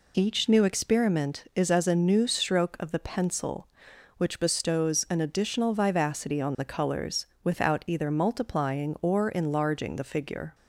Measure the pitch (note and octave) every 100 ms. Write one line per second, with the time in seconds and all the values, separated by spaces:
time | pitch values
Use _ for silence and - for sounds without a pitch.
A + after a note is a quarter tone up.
0 | _ - G3+ - - A3 G3 - - A3
1 | A3+ E3 C#3+ D3 - - F3+ F3 F3 F3
2 | F3 G#3 A#3+ - - F#3 F3 - D#3+ E3
3 | - - F3+ - - - - _ - -
4 | - _ F3+ - E3+ - - E3 D#3+ D#3
5 | - E3+ D#3 F#3+ G#3+ - A#3 G#3+ G3+ F3
6 | D3 D3+ - D3 C#3 C#3 C#3 - C#3+ -
7 | - - - _ F3 E3+ - D3+ - E3+
8 | D3 D3+ F#3+ A#3+ A3+ D#3+ C#3 C#3 D3 -
9 | F3 G3 G#3 F3+ D#3 D3+ D3+ D3+ - -
10 | C3+ D#3 C#3 - D#3+ _